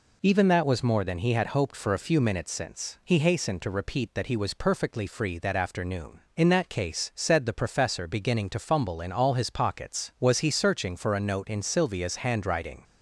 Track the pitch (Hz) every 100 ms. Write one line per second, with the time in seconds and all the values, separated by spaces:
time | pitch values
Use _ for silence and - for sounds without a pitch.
0 | _ _ 190 196 196 175 143 127 123 110
1 | 92 87 117 117 104 139 139 - 110 95
2 | - 160 117 90 - - - - - -
3 | - 175 165 175 - 90 110 98 - 139
4 | 117 - 95 117 101 - 190 190 151 117
5 | 101 - 104 85 101 95 90 - 90 90
6 | 76 - _ - 170 185 - - 87 -
7 | - - - 160 113 - 120 - 127 -
8 | 87 110 95 117 98 110 - 156 101 82
9 | 87 98 135 123 120 - 117 - - -
10 | - _ 127 123 156 - 202 - 95 90
11 | 110 101 101 98 95 104 - 180 147 95
12 | 87 - 127 117 95 85 85 65 - _